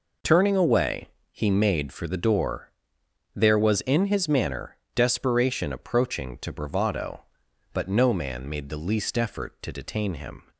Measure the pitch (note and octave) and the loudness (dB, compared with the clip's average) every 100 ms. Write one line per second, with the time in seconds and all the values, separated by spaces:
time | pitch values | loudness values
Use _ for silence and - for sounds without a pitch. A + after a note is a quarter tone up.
0 | _ _ - E3 G3+ G3 E3 G#2+ C2+ G1+ | _ _ 4 4 6 2 4 4 2 -2
1 | - _ _ - G#2+ G2 G#2+ E2 D2 - | -10 _ _ -2 2 4 4 2 -2 -6
2 | D#2+ F2 A2+ G2+ C2+ A#1 - _ _ _ | -4 0 2 2 0 -4 -12 _ _ _
3 | _ _ _ G#2 G#2+ G#2+ G#2+ G#2 - D3 | _ _ _ 2 4 4 4 2 0 0
4 | G3 G3+ E3 C#3+ D#2+ B1 G#1+ _ _ - | 2 0 2 0 0 -4 -8 _ _ 0
5 | A#2+ - C3 A#2+ C3 - D#2 C2 - A#2+ | 0 0 0 2 0 -2 -4 -6 0 0
6 | B2 - C2 B1 - D2 D2 F#2 G#2+ D2+ | 0 -4 -6 -8 -10 -6 -4 0 -2 -2
7 | G1+ G1+ _ _ _ _ _ F#2 E2+ G2+ | -6 -10 _ _ _ _ _ -4 0 2
8 | B2+ G2 C#2 B1 C2+ D2+ C#2 D2+ E2 G#2+ | 2 2 -2 -6 -6 -6 -6 -6 -2 -2
9 | - A#2+ A2+ - B1 _ - C#2 C2+ G#2+ | -2 -4 -4 -6 -10 _ -10 -8 -6 -4
10 | G#2 D2+ C2 A1+ _ | -4 -4 -8 -12 _